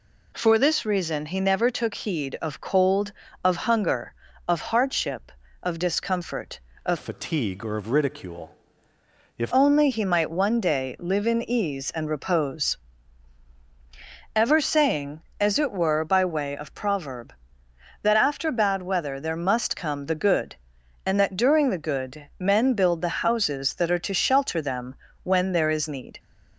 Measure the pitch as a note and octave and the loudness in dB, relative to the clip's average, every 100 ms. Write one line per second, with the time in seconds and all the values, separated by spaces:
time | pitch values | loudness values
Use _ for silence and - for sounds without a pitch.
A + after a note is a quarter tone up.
0 | _ _ _ - A3 A3 C#4+ D#4 G#3+ G3+ | _ _ _ 0 4 4 4 2 0 -2
1 | D#3+ D3+ D3 F#3+ F#3+ F#3+ A#3+ B3 A3+ - | 0 -4 -2 -2 0 2 0 0 -4 -2
2 | A3 E3 C3+ - D#3+ - - F#3+ F#3 G3 | -4 -4 -4 -4 -6 -8 0 2 4 2
3 | G3+ - - - F#3 F3 - A3+ F3+ B2 | -2 -8 -20 -2 0 0 0 0 2 -2
4 | A2+ - - - - E3+ - A3+ C4+ - | -6 -18 -20 -10 -2 -2 2 2 2 -2
5 | - C3 - - - - F3+ E3 F3 - | -4 -6 -12 -20 -20 -6 -6 -2 -2 -2
6 | - F3+ - C3+ - - - - - E3+ | -2 -4 -2 -8 -8 -16 -18 -8 -4 -4
7 | - - - D#3+ A2 F#2 A2 G#2+ G2+ C#3 | -4 -10 -2 0 0 -2 -4 -4 0 2
8 | C#3 - F2+ E2 D#2+ _ _ _ _ _ | 0 -4 -12 -10 -14 _ _ _ _ _
9 | _ _ _ - A#2 C4 C#4+ D4 D4 A3 | _ _ _ -6 0 4 6 6 4 2
10 | G3 F3 D#3+ E3 G3+ A#3 F#3 C#3 C3 - | 0 0 0 0 0 2 2 0 -2 -6
11 | E3+ G3+ G#3+ A#3 - A#3+ E3+ C3+ - D#3+ | -2 0 2 0 0 -2 0 -4 -6 -4
12 | D#3 D3+ - F3 C#3+ D3 - - - _ | -4 -4 0 0 0 -4 -6 -6 -12 _
13 | - - - - - - - - - - | -20 -20 -20 -20 -20 -20 -20 -20 -20 -20
14 | - - - G#3+ A#3 D#4 - D#4 C#4+ D#3 | -20 -20 -4 0 4 2 4 2 4 2
15 | C#3+ D#3 - - G#3 G#3 D4+ G3 E3 D#3 | -4 -10 -16 -2 0 2 0 2 2 2
16 | D#3+ F#3+ F#3 D#3 C#3+ C#3+ D3 - G#3 G3+ | 2 2 2 0 -4 -6 -10 -4 -2 -2
17 | D3+ B2 A2+ - - - _ _ - - | -4 -10 -12 -20 -20 -20 _ _ -20 -2
18 | G#3 G#3+ C4+ - E4 A3+ G3+ G3 F3+ F#3 | 2 4 2 0 -4 0 0 0 -2 -2
19 | D3 C3+ D#3 E3 F3 A#3 - - D#3+ C#3+ | -2 -4 -4 -2 0 0 0 -6 -4 -4
20 | C#3 D#3 G3+ D#3 - - _ _ _ _ | -4 0 2 2 0 -14 _ _ _ _
21 | - G3 G3+ F#3 B3 D#4 C#4+ F3+ D3+ C#3 | -2 2 0 2 2 4 2 0 -2 -4
22 | C3 D3+ D3 - F#3 G3+ C4 G3+ F3+ E3+ | -4 -10 -18 -4 2 4 2 4 2 2
23 | E3+ - A3+ A#3 - C#3 C#3 - E3+ F3 | -2 -2 0 0 -2 -4 -6 -2 0 0
24 | - F#3+ - C4+ C4+ E3 C#3+ B2+ B2 - | -2 -2 2 2 2 -4 -2 -4 -6 -12
25 | - _ F3 F#3 F#3 F3+ D#3 D#3 D#3 C#3 | -20 _ 0 2 2 2 2 0 -2 -6
26 | A2+ - _ _ _ | -10 -18 _ _ _